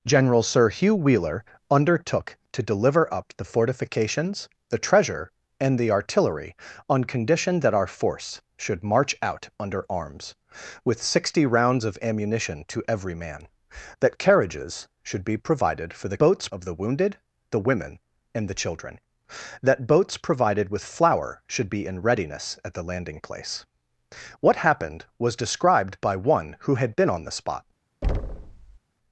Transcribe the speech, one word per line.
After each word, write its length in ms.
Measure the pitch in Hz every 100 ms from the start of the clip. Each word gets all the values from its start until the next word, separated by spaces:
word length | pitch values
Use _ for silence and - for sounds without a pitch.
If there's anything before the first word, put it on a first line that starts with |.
| -
General 340 | 147 131 120
Sir 280 | 107 135 113
Hugh 260 | - 190
Wheeler 500 | 214 143 113 82 87 - - _
undertook 680 | 143 151 170 - 104 - - _
to 100 | -
deliver 500 | 107 101 123 156 156
up 220 | 92 - -
the 80 |
fortifications, 1040 | 101 117 117 131 113 - 110 - 175 202 - _ _
the 100 | 113
treasure, 520 | - 196 156 76 87 _ _ _
and 180 | 135 127
the 140 | 117
artillery 640 | 101 - - 143 76 73 - - - -
on 140 | 135
condition 560 | 123 127 113 170 - 180
that 160 | 135
our 100 | 101
force 560 | 92 - 107 - - - _ _
should 240 | - 95
march 340 | 101 113 139 -
out 280 | 104 78 - -
under 260 | 101 95 -
arms, 420 | 92 73 69 - - _ - - -
with 200 | - 113
sixty 420 | - 170 - -
rounds 400 | 143 117 123 127
of 140 | 110 -
ammunition 640 | 113 107 104 110 - 76 -
to 160 | 117 -
every 260 | 110 92
man; 340 | 85 82 73 - _ _ - - -
that 180 | 127 -
carriages 680 | - 196 98 76 69 - - _
should 200 | - 104
be 140 | 95 107
provided 560 | - 151 85 78 85
for 140 | - 101
the 100 | 98
boats 300 | 156 202 -
of 180 | 98
the 100 | 92
wounded, 440 | 82 104 139 196 - _ _ _
the 100 | 113
women, 400 | 104 120 71 - _ _ _
and 140 | 117 98
the 100 | 92
children; 440 | - 82 - - _ _ _ - - -
that 240 | 127 131 117
boats 300 | 156 - -
provided 540 | - 139 110 104 98
with 120 | 101
flour 600 | - - 165 107 65 - _
should 220 | - 104
be 180 | 104 95
in 140 | 92
readiness 580 | 107 117 78 71 - -
at 80 | -
the 120 | -
landing 360 | 87 90 85 76
place. 460 | - - - - - _ _ _ _ - - -
What 160 | 170 -
happened 480 | 165 - 78 78 - _
was 180 | 120 113
described 640 | 117 - 175 160 95 98
by 160 | 110 95
one 400 | 113 135 78 -
who 160 | - 131
had 200 | 127 107
been 140 | 180
on 160 | 87 73
the 60 |
spot. 340 | - - 69 _ _ _ _ - - - - - - - - _ _ _